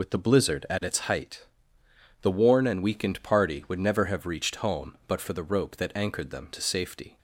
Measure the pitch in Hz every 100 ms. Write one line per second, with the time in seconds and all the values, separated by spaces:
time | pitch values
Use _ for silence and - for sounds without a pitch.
0 | 92 101 113 135 - 71 - 92 90 -
1 | - 92 - - - _ _ _ _ _
2 | - _ 101 92 117 127 131 95 98 107
3 | 101 92 - 107 90 73 - 90 101 107
4 | 92 95 87 80 - - 110 80 67 -
5 | - - - 90 85 101 85 - 90 104
6 | 104 - 76 65 69 - - 95 90 -
7 | - _